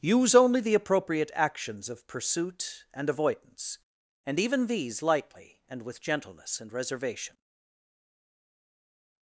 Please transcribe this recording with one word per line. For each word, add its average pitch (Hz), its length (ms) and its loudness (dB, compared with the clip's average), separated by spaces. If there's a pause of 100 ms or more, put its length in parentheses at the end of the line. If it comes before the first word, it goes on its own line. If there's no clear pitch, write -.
Use 233 320 4
only 254 280 8
the 220 120 0
appropriate 190 640 2
actions 113 520 -2
of 117 200 -12
pursuit - 840 -6
and 139 160 -6
avoidance; - 720 -2 (480)
and 139 140 -2
even 247 260 0
these 160 380 -4
lightly, 151 640 -2
and 123 160 -12
with 117 160 -12
gentleness - 640 -8
and 110 100 -16
reservation. 123 640 -6 (1900)